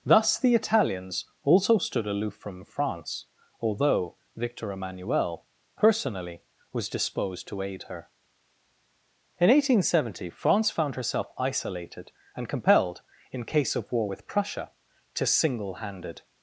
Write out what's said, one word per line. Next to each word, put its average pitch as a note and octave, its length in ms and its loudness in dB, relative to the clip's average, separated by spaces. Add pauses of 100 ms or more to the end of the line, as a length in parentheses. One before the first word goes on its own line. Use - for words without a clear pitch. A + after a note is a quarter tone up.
Thus F#3+ 340 4
the B3 160 4
Italians A2 680 0 (180)
also F#3 340 4
stood A2+ 300 -2
aloof G#2 260 -2
from F#2 300 -12
France, - 640 -6 (340)
although A2 560 0 (200)
Victor A#2 360 -6
Emmanuel F#2 760 -4 (320)
personally F#2+ 640 0 (320)
was A2+ 160 -4
disposed G2+ 580 -4
to G2 140 -6
aid G2 220 -6
her. F2 260 -10 (1300)
In F3 100 6
eighteen C4 320 4
seventy A#2+ 480 0
France G3 420 2
found D3 240 -2
herself B2+ 320 -4 (100)
isolated, F#2 760 -4 (240)
and B2 140 -6
compelled, A#2 520 2 (300)
in B2 120 2
case D3 320 0
of - 160 -2
war A2+ 180 0
with G2 200 -6
Prussia, - 440 -2 (440)
to C3 120 0
single G#2+ 480 0
handed. F#2 480 -8 (200)